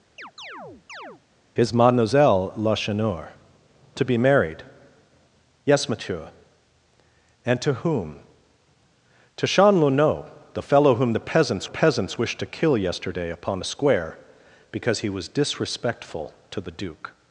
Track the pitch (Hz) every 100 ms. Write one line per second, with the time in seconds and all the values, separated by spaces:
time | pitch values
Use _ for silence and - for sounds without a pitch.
0 | _ - 988 - 719 - 554 269 - 640
1 | 392 339 _ _ _ - 117 117 120 123
2 | 110 139 143 98 92 113 107 104 - 104
3 | 110 85 71 - _ _ _ _ _ -
4 | 127 117 127 139 82 80 - - - _
5 | _ _ _ _ _ _ - 143 - 110
6 | - 87 85 - _ _ _ _ _ _
7 | _ _ _ _ 120 123 151 127 170 139
8 | 80 73 - _ _ _ _ _ _ _
9 | _ _ _ - 139 - 202 190 143 135
10 | 147 80 - - - - - 143 147 117
11 | 123 107 - 160 151 98 - - 160 127
12 | 92 - 117 - 98 - 160 120 90 82
13 | 98 87 85 82 - 95 - - 143 101
14 | 80 - - - - _ _ 107 123 104
15 | 110 95 85 - 147 - 107 - 120 113
16 | - - 73 - _ - 92 82 95 76
17 | - _ _